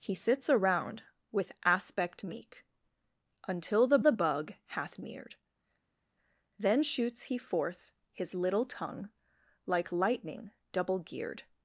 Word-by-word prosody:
"He 195 - -4
sits 255 +9 +2
around 190 -3 +3 0.3
with 200 -4 -1
aspect 180 +1 +2
meek, - - -12 0.8
Until 190 +6 +3
the 280 +2 +6
the 300 - +6
bug 155 - 0 0.2
hath - - -5
neared, - - -12 1.2
Then 215 +7 +4
shoots 245 -6 -1
he 255 - -1
forth 180 -7 -4 0.2
his 180 -1 -4
little 185 +6 +1
tongue 210 -4 -8 0.5
Like 175 -1 -1
lightning 205 +3 -1 0.2
double 185 0 0
geared. 455 - -9
200 Hz, 120 wpm, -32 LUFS, 180-245 Hz, 1.2 s, the